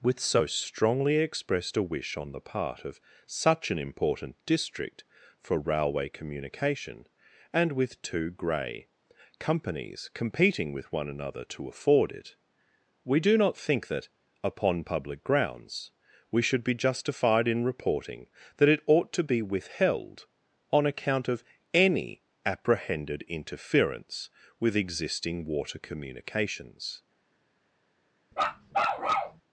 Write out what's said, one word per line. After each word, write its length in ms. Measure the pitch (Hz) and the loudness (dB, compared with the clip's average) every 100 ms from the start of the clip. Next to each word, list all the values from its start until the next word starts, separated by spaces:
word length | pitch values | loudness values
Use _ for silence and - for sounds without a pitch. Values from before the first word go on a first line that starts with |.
With 160 | 127 127 | 2 0
so 280 | - - 78 | 2 2 2
strongly 680 | - - - 110 127 139 151 | -4 -8 2 2 4 2 2
expressed 600 | 156 - - 92 - 113 | 0 -4 -2 -2 0 -2
a 60 | |
wish 340 | 90 73 - - | 0 -4 -6 -8
on 140 | 71 | -8
the 100 | 69 | -10
part 440 | - 107 76 64 | -8 -4 -4 -6
of 140 | 71 - _ - - | -12 -12 _ -20 -14
such 420 | - 160 160 - | 0 2 2 -2
an 80 | 85 | -4
important 580 | 71 - 78 67 76 - - | -4 0 0 0 -6 -12 -2
district 560 | 160 - - 62 - - _ - _ | -2 -2 -8 -10 -10 -20 _ -20 _
for 220 | - 82 | -2 -2
Railway 500 | 76 76 76 71 71 | 0 0 2 0 -4
communication, 960 | - 78 71 69 - 143 139 - 57 - _ _ - _ | -8 -8 -8 -10 -4 -4 -4 -8 -14 -20 _ _ -20 _
and 200 | 160 170 | 0 0
with 280 | 135 127 - | 0 -2 -2
two 300 | - 87 82 | -6 -4 -4
grey 560 | 90 85 76 64 55 - _ _ _ - _ | -4 -2 -2 -4 -8 -14 _ _ _ -20 _
Companies 760 | - 165 - 78 53 50 - | -2 -2 -2 -6 -8 -12 -14
competing 580 | - 117 - 196 - 78 | -6 -6 2 2 2 -4
with 200 | 69 - | -6 -6
one 160 | 80 73 | -4 -4
another 360 | 71 69 64 | -6 -8 -10
to 220 | 64 - 69 | -12 -10 -12
afford 440 | - - 143 98 | -2 4 4 4
it, 240 | 95 - _ _ _ _ _ _ _ | -4 -16 _ _ _ _ _ _ _
we 160 | 120 143 | 0 2
do 200 | 190 220 | 4 4
not 180 | 196 - | 4 0
think 300 | - 131 - | -2 -2 0
that, 200 | 71 - _ _ _ | -6 -6 _ _ _
upon 400 | 101 - 98 87 | -6 2 2 2
public 400 | 80 82 71 71 | -2 -4 -4 -8
grounds, 680 | - 143 92 62 53 - - _ _ _ _ | 0 2 0 -4 -14 -14 -16 _ _ _ _
we 140 | 117 | 0
should 200 | 113 127 | 2 0
be 120 | 117 | 0
justified 720 | 120 131 127 - - 120 110 117 | 0 0 0 -6 2 4 4 4
in 180 | 117 | 2
reporting 640 | 120 123 98 73 - 60 62 _ - _ | 0 0 -2 -2 -4 -14 -16 _ -20 _
that 120 | 143 | 6
it 140 | 151 | 6
ought 260 | - 156 - | 6 4 4
to 100 | - | -4
be 200 | 156 120 | 2 0
withheld 840 | 101 98 - - 185 78 50 52 - _ _ _ _ | 2 -2 -4 0 2 2 -6 -16 -20 _ _ _ _
on 140 | 147 147 | 4 4
account 440 | - - 135 127 | 0 0 0 0
of 120 | 123 _ _ _ | -4 _ _ _
any 480 | 165 190 135 60 50 _ _ | 4 6 4 -2 -12 _ _
apprehended 800 | 101 95 - 110 - 82 73 73 - | -4 -2 2 2 2 -4 -2 -6 -6
interference 1040 | 82 76 76 - 147 87 60 - - - _ - _ | -8 -8 -12 2 4 4 -2 -12 -14 -14 _ -20 _
with 160 | 117 104 | 0 2
existing 680 | 92 85 80 - 85 85 78 | -2 -4 -4 -4 -4 -4 -4
water 320 | 73 - - | -4 -4 -10
communications. 1200 | - 80 69 64 - 110 104 - 64 - - - _ _ _ _ _ _ _ _ _ _ _ _ _ - - - _ 807 1077 - - 807 - - _ | -10 -10 -10 -12 -6 -4 -4 -6 -14 -14 -14 -14 _ _ _ _ _ _ _ _ _ _ _ _ _ -4 -4 -4 _ 0 0 0 0 0 -2 -12 _